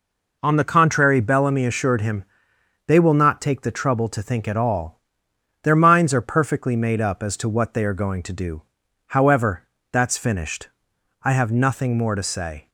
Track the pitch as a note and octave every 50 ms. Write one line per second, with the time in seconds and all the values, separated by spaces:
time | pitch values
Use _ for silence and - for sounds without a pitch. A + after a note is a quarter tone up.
0 | _ _ _ _ _ _ _ _ - D3 D3+ D3+ C#3+ - - E3+ E3 D#3 - D3+
1 | C#3+ C#3 C#3 C3 G#2+ G#2 C3+ C3+ C#3 C#3 C#3 C3+ B2+ A#2+ A2+ - - C3+ B2 A2+
2 | G#2+ A2+ G#2+ G2+ F#2 _ _ _ _ _ _ _ _ _ _ _ _ - D3+ F3
3 | E3+ D#3+ D3 D3 D3 D3 - - - D3 C#3 - - A#2+ - - - C#3+ B2+ A2
4 | A2+ A2 - A2+ G2 - B2+ A2+ G2+ A2 G#2 A2 A#2+ A#2+ G#2 F2 D#2+ D#2+ _ _
5 | _ _ _ _ _ _ _ _ _ _ _ _ - D3+ D#3 D#3 E3 E3 E3+ F3
6 | E3+ C#3+ C#3 B2 - - - D#3+ D3 - D3+ C#3 - C3 A#2+ A2+ A2+ A#2 A2+ G#2+
7 | A2+ G2+ F2+ _ G#2+ G#2 - - - A2+ G#2 A#2 A2+ - - A#2 G#2+ G#2 G2 F2+
8 | G#2 G2 F#2+ F2+ E2+ - F#2 F2+ F#2 E2+ D#2+ D#2 _ _ _ _ _ _ _ _
9 | _ _ - C#3 C3+ C#3+ C#3+ B2+ A#2+ G#2+ F#2 - _ _ _ _ _ _ - B2
10 | B2 B2 - - - B2 G#2+ F2+ D#2+ - - - - _ _ _ _ _ _ _
11 | _ _ _ _ - C3+ C3 C3 B2 A2 A2+ A#2+ C3 C3+ C3 - C#3 B2 A#2+ A#2
12 | A#2 A2 G#2 G2+ F#2+ - - G2 F2 E2 D#2 D2 _ _